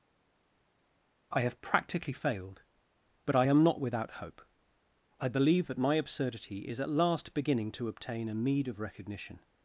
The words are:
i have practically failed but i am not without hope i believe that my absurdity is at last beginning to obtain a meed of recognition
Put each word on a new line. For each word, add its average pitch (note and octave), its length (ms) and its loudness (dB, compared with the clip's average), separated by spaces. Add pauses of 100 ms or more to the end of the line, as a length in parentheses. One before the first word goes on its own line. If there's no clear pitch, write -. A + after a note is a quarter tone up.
(1300)
i C3 80 2
have A#2+ 200 -4
practically - 520 -2
failed G2 480 -4 (640)
but C#3 120 2
i B2+ 100 6
am C#3+ 180 6
not E3 160 4
without A2+ 340 -4
hope - 280 -12 (800)
i C3+ 80 -2
believe D3 400 4
that C3 140 -6
my C3+ 180 2
absurdity B2 640 -4
is A#2 220 -6
at C#3+ 100 -4
last E3 440 2
beginning B2 380 0
to A#2 160 -4
obtain A2+ 400 -6
a G#2+ 60 -4
meed C3+ 340 0
of G#2 100 -8
recognition G2+ 600 -10 (240)